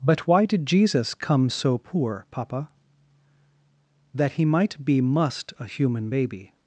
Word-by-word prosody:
"But 160 +3 +2
why 180 +5 +6
did 205 -7 -1
Jesus 175 - +3
come 135 -5 +1
so 125 +1 0
poor, 120 - -4
papa?" 130 +4 -7 1.4
"That 145 -2 0
he 160 +1 +1
might 160 0 +1
be 140 -2 +2
must 140 +1 -1
a 125 - -9
human 115 -1 -2
baby. 115 -7 -4
140 Hz, 145 wpm, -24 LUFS, 125-160 Hz, 1.4 s, why